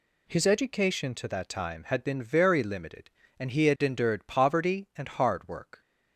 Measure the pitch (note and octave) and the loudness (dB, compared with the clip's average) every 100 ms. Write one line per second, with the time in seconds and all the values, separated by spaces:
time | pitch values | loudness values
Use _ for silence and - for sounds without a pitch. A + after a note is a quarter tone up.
0 | _ _ _ E3+ G3 G#3 C4+ - F#3+ - | _ _ _ 0 2 2 0 -2 -2 -2
1 | C3+ A#2 A2+ G2 F#2 - E2+ E2 - C3 | -6 -6 -6 -6 -6 -6 -6 -8 -4 -4
2 | C#3+ C3+ A2+ D#3 F#3 E3 G#2+ G2 D#2+ - | -2 -4 0 4 4 4 0 -6 -8 -16
3 | - _ _ _ C3 C3+ D3+ C#3+ C#3+ B2+ | -20 _ _ _ -4 4 4 4 0 2
4 | A#2 G#2+ - - C3+ E3 F3 F#3+ G3 - | 0 0 -2 2 4 4 0 -4 -8 -12
5 | C3 - B2 F2 - E2+ - - _ _ | -10 0 0 0 -8 -12 -12 -20 _ _
6 | _ | _